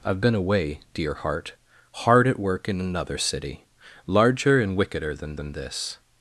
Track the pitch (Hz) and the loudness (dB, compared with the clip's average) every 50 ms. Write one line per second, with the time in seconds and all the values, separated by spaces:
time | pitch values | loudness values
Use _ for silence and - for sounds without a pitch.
0 | - 110 98 95 107 120 113 101 90 92 104 98 82 73 73 - - _ _ - | -2 -2 -2 2 2 2 2 2 0 0 0 0 0 -2 -6 -8 -14 _ _ -4
1 | 80 73 73 - - 80 73 82 - - - _ _ _ _ - _ _ - - | -4 -4 -4 -4 -4 -4 -4 -4 -6 -12 -18 _ _ _ _ -20 _ _ -16 -2
2 | - 117 117 123 123 131 127 - 101 95 92 92 - - 98 90 92 92 90 87 | 4 6 6 6 6 4 0 0 -2 -2 -2 -4 -4 -4 -4 -4 -4 -4 -2 -4
3 | 73 - - - - - - - 71 71 - - _ _ _ _ - - - - | -4 -4 -4 -4 -4 -4 -4 -6 -6 -8 -10 -12 _ _ _ _ -20 -20 -20 -16
4 | _ - 92 104 110 123 127 127 - 139 139 135 110 98 92 95 98 - - 80 | _ 2 4 6 6 6 4 2 2 4 4 4 4 2 2 0 0 0 -2 -6
5 | 76 76 73 71 76 76 76 73 73 73 71 69 67 67 - - - - - _ | -4 -4 -6 -6 -8 -10 -8 -8 -10 -8 -8 -10 -10 -8 -8 -8 -8 -10 -12 _
6 | _ _ _ _ | _ _ _ _